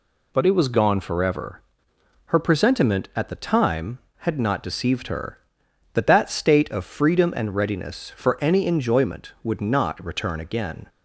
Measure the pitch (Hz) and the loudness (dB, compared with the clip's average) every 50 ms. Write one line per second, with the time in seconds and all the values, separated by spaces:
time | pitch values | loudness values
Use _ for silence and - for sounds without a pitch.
0 | _ _ _ _ _ _ _ 131 147 180 196 185 151 127 120 117 104 104 101 98 | _ _ _ _ _ _ _ 2 2 2 2 2 0 2 2 2 2 4 2 0
1 | - - 87 87 92 92 90 - 62 52 - - _ _ _ _ _ _ _ _ | -2 -2 -2 0 0 0 -2 -4 -8 -10 -14 -18 _ _ _ _ _ _ _ _
2 | _ _ _ _ _ - - 160 - - 160 147 - 240 269 - 160 110 98 98 | _ _ _ _ _ 0 0 0 2 2 2 4 4 2 4 4 2 2 2 0
3 | - - _ 113 107 - - - - - - 233 208 110 82 80 82 98 127 - | -2 -4 _ -6 -6 -6 -8 -12 -4 0 2 2 2 2 0 -2 -6 -8 -10 -10
4 | _ _ _ _ - 175 156 143 117 104 98 85 - 92 - - - 123 131 123 | _ _ _ _ -6 -4 -2 0 -2 -2 -2 -2 -4 -8 -8 -2 0 0 0 -2
5 | - - 80 69 - - - _ _ _ _ _ _ _ _ _ _ _ _ 117 | -4 -8 -8 -8 -8 -10 -14 _ _ _ _ _ _ _ _ _ _ _ _ -2
6 | - - 170 202 - - - - - - 151 147 147 - 135 101 90 - - - | 4 6 6 6 4 0 -8 -2 2 4 4 4 2 0 -4 -8 -8 -8 -4 0
7 | 147 156 175 175 175 170 - 127 110 104 95 101 104 101 104 90 87 80 - - | 0 2 4 2 2 2 0 -4 -4 -4 -2 -2 -2 -2 -2 -6 -6 -10 -12 -14
8 | - - - - - 127 - - 143 151 180 196 190 175 170 160 127 117 117 131 | -16 -18 -18 -2 0 0 0 2 0 2 2 2 2 0 -2 0 0 2 2 2
9 | 135 92 - - - - - _ - 113 110 - 104 104 123 139 113 80 - - | 2 0 -4 -10 -16 -20 -20 _ -6 -6 -4 -2 -2 0 0 0 0 0 -4 -6
10 | - 85 - - - 95 82 80 80 - - 117 107 82 80 78 78 - _ _ | -10 -10 -8 -6 -4 -4 -4 -6 -8 -6 -6 -6 -6 -6 -8 -12 -16 -20 _ _